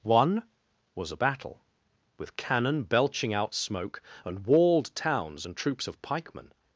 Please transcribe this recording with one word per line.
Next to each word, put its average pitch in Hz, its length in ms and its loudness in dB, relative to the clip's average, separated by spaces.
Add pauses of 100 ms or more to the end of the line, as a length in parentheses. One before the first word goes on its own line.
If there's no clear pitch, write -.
One 135 380 4 (540)
was 80 160 -8
a 82 60 -10
battle, 135 440 -2 (560)
with - 220 -12
cannon 131 460 0
belching 120 500 0
out 104 200 -2
smoke, - 480 -6 (220)
and 98 220 -8
walled 165 480 4
towns, 82 500 -4
and 87 140 -10
troops - 300 -4
of 87 160 -12
pikemen. 139 500 -10 (240)